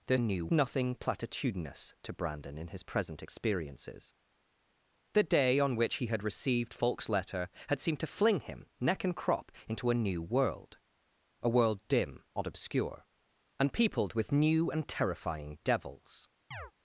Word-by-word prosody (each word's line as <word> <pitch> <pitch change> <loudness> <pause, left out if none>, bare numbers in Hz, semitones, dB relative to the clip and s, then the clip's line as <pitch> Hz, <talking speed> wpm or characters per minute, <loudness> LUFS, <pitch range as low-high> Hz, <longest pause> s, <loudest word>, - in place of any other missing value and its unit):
There 130 - +5
new 100 -8 0
nothing 130 -4 +2
platitudinous 115 - -2
to - - -6
Brandon 75 -4 -6
in 80 +2 -8
his - - -4
present - - -3
experiences. 85 - -3 1.0
The 210 - +7
day 135 -6 +5
on 140 -3 +2
which 115 0 +2
he 125 - -2
had 110 -2 -2
received 120 +2 +2
Falk's 120 -1 0
letter 95 -2 -1 0.2
had 145 - +1
seemed 160 -3 +1
to 160 - 0
fling 205 +1 +3
him - - -12
neck 145 +12 +1
and 180 -1 +1
crop - - -1 0.2
into 115 +2 -1
a - - +4
new 100 -8 0
world 120 - -1 0.7
a 120 - +4
world 115 -4 +4
dim - - +1
and - - -2
obscure - - -2 0.5
and 140 0 +3
peopled 230 - +2
with 110 -2 -1
new 155 +3 +4
and 155 -1 -2
terrifying 75 -1 -2
devils. - - -2
120 Hz, 155 wpm, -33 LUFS, 95-140 Hz, 1.0 s, The